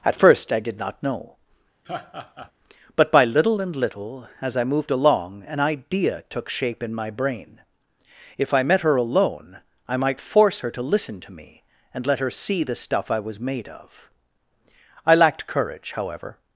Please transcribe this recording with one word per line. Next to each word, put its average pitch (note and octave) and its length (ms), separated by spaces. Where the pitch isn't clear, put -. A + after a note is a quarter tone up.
At G#2 120
first - 360
I A#2 80
did G#2+ 200
not G2+ 240
know, C3+ 320
but D3+ 160
by C#3 120
little E3 360
and F#3 160
little, A#2 520
as B2+ 160
I B2 80
moved C#3+ 280
along, G2+ 520
an D3 160
idea C#3+ 720
took - 180
shape B2 360
in A2+ 100
my A2 160
brain: A#2 520
If C3+ 160
I C3 80
met D3+ 200
her D#3 120
alone A#2+ 680
I B2 80
might C3+ 240
force G#3 400
her A#2+ 100
to B2 140
listen C3+ 380
to - 100
me D#2 320
and B2+ 140
let C#3 140
her C3 100
see F#3 320
the B2 140
stuff - 340
I A2+ 80
was G#2 220
made B2+ 280
of. - 440
I E3 120
lacked E3 320
courage, E2+ 460
however. F#2+ 440